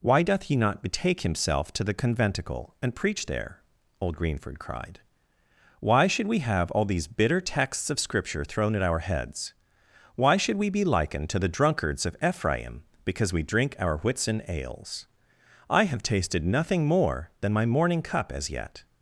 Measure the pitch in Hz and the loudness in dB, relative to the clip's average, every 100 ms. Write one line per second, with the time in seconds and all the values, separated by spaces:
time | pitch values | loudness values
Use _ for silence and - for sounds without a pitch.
0 | 113 139 175 196 - 135 107 - 92 - | 4 4 4 0 0 2 2 0 -4 0
1 | 180 180 92 80 - 71 73 - 98 101 | 0 0 -2 0 0 0 -2 -4 -4 0
2 | 120 117 107 92 - 64 - _ 123 - | 0 2 0 0 -6 -8 -10 _ -6 -2
3 | 202 214 - 62 - - _ _ _ _ | -2 -2 -6 -6 -6 -14 _ _ _ _
4 | 90 82 82 71 - 67 - 60 - 92 | -6 -2 -2 -2 -8 -14 -10 -10 -10 -18
5 | _ _ _ _ _ _ _ _ 131 123 | _ _ _ _ _ _ _ _ 4 6
6 | 185 - 208 226 117 95 87 104 104 90 | 6 2 0 0 2 2 2 2 2 0
7 | 76 - 113 180 - 147 135 - - 143 | -2 2 2 2 0 -2 -2 -4 -4 -4
8 | - 107 - 78 71 - 107 107 92 82 | 0 -2 -2 -6 -4 0 0 2 2 0
9 | 85 78 60 - - _ _ _ _ - | 0 -2 -4 -10 -12 _ _ _ _ -20
10 | - - 131 196 - 202 208 202 185 98 | -14 2 4 4 2 0 0 2 2 2
11 | 73 71 78 95 92 - 151 151 78 69 | 2 -4 -2 0 0 2 2 2 -2 -2
12 | 87 - 170 - 80 64 58 58 - _ | -4 -2 -2 0 -2 -2 -6 -14 -18 _
13 | - - 101 87 76 107 135 - 87 78 | -6 0 0 0 0 0 0 -2 -2 0
14 | 110 131 - 110 - 85 64 - - - | 0 0 -2 -4 -4 -6 -6 -10 -12 -14
15 | - _ _ _ _ - - 170 208 120 | -14 _ _ _ _ -20 0 2 2 -2
16 | - 101 87 90 82 123 165 180 147 180 | 0 0 2 0 2 0 2 2 4 4
17 | 113 64 78 _ 101 107 117 131 175 170 | 2 -2 -8 _ 0 2 2 2 2 2
18 | - - - 69 - 64 - - - _ | 0 -4 -4 -6 -6 -6 -8 -14 -20 _